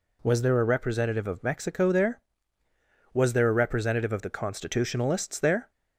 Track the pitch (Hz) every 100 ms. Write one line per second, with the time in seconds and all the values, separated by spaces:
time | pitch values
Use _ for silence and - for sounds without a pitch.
0 | _ _ 117 120 127 123 113 127 127 113
1 | 117 110 101 90 120 143 - - 185 180
2 | 208 240 _ _ _ _ _ _ _ _
3 | _ 123 127 120 117 110 120 117 113 117
4 | 113 104 92 - 107 95 - - 120 123
5 | 123 185 - - 147 202 - _ _